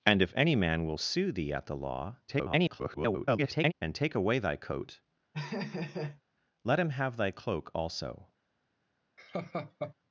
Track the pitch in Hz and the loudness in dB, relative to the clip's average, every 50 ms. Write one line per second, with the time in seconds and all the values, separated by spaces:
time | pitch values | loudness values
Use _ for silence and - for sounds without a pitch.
0 | _ 107 104 95 92 87 - 120 143 170 151 113 90 82 80 82 82 80 78 76 | _ 6 8 8 6 4 4 2 4 4 6 4 4 4 4 2 0 -2 -2 -2
1 | - - - 175 196 190 147 90 78 71 71 69 - - 78 67 67 69 62 65 | -4 -2 -2 0 0 0 -2 -2 -2 -2 -2 -4 -4 -6 -6 -4 -4 -4 -4 -4
2 | 73 95 123 _ _ - - 139 147 - - 156 180 - - - - - - - | -6 -8 -10 _ _ -4 -4 -2 -2 2 2 2 2 2 -2 -6 -8 -8 -4 -2
3 | - 233 196 - - - 117 - 147 - - 151 135 151 - _ - 80 78 - | 0 0 0 0 2 0 2 2 0 -2 0 2 2 2 2 _ -4 -4 -2 0
4 | 143 160 - 117 90 104 120 131 101 85 71 - - - 73 65 - - - - | -2 0 2 2 2 4 2 2 2 0 -2 -2 -4 -6 -6 -6 -6 -8 -14 -20
5 | _ _ _ _ _ _ _ 151 143 - 220 202 190 - - 160 165 147 - 170 | _ _ _ _ _ _ _ -8 -6 -6 -4 -6 -6 -6 -6 -6 -8 -6 -6 -6
6 | 151 147 - - _ _ _ _ _ _ _ _ _ 113 135 175 175 160 131 131 | -6 -6 -8 -12 _ _ _ _ _ _ _ _ _ 0 2 2 2 0 0 -2
7 | 135 131 120 117 104 98 92 - - 123 98 78 71 - - 82 82 82 - - | -2 -2 0 0 -2 -2 -2 -4 -2 -2 -2 -2 -2 -4 -4 -4 -2 -2 -4 -6
8 | - 62 57 - 92 _ _ _ _ _ _ _ _ _ _ _ _ _ _ _ | -8 -8 -8 -10 -16 _ _ _ _ _ _ _ _ _ _ _ _ _ _ _
9 | _ _ _ - - - - 180 170 - - 165 151 147 _ _ 147 143 - _ | _ _ _ -20 -20 -8 -8 -8 -8 -6 -8 -8 -8 -8 _ _ -8 -8 -8 _
10 | _ _ | _ _